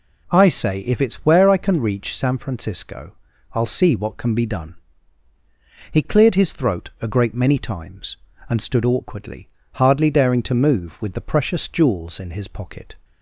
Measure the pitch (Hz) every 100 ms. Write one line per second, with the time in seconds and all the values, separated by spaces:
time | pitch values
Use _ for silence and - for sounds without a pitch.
0 | _ _ _ 175 196 - 104 98 101 120
1 | 131 - 156 170 196 196 - 175 113 101
2 | - - 131 127 - 127 - 90 - -
3 | 76 - _ _ _ 113 117 - 185 104
4 | 107 - 123 110 113 101 80 - _ _
5 | _ _ _ _ _ _ _ - - 160
6 | - 208 226 190 196 - 127 87 - _
7 | 113 123 120 120 127 143 - 90 82 95
8 | - - - _ - 117 - 120 120 123
9 | - 104 - 65 - _ _ - 131 139
10 | 156 147 127 123 - 120 143 110 85 -
11 | 104 - - 151 - 175 - - 151 92
12 | 82 - 90 90 98 - 92 - - -
13 | _ _